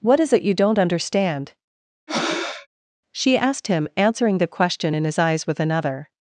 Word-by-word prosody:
"What 250 Hz, +7 st, +4 dB
is 315 Hz, -5 st, +1 dB
it -, -, +5 dB
you 200 Hz, +4 st, +1 dB
don't 205 Hz, +2 st, +2 dB
understand?" 175 Hz, -4 st, -1 dB, 1.6 s
she 260 Hz, -2 st, +3 dB
asked 260 Hz, 0 st, -1 dB
him, 160 Hz, -6 st, 0 dB
answering 215 Hz, 0 st, +2 dB
the 175 Hz, -, +2 dB
question 170 Hz, -2 st, -1 dB
in 155 Hz, 0 st, -1 dB
his 155 Hz, +1 st, -3 dB
eyes 160 Hz, -1 st, +1 dB
with 160 Hz, -2 st, -3 dB
another. 155 Hz, -3 st, -2 dB
180 Hz, 160 wpm, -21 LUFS, 160-215 Hz, 1.6 s, it